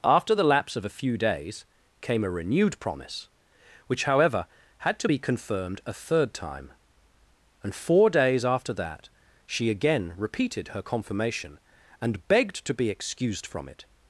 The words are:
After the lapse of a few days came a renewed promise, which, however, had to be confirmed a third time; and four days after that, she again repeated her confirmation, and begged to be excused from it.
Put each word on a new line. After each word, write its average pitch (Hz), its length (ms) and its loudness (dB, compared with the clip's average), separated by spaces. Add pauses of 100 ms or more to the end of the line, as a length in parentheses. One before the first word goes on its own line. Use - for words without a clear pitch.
After 170 300 4
the 202 100 4
lapse 143 320 4
of 107 80 -4
a 101 140 -8
few 127 180 0
days 101 480 -2 (380)
came 113 220 0
a 95 80 0
renewed 110 480 0
promise, - 500 -8 (560)
which, - 200 -2
however, 139 420 4 (320)
had 190 200 -2
to 233 100 0
be 156 120 2
confirmed 98 680 -4
a 117 60 -6
third 151 440 0
time; 69 400 -10 (880)
and 101 120 -6
four 202 360 4
days 131 340 4
after 127 300 0
that, 82 340 -8 (380)
she 117 240 0
again 107 480 0
repeated 107 500 -4
her 98 140 -8
confirmation, 107 760 -4 (400)
and 113 280 -4
begged 208 380 2
to 143 80 -2
be 117 160 0
excused - 560 -6
from 71 220 -10
it. - 180 -20 (240)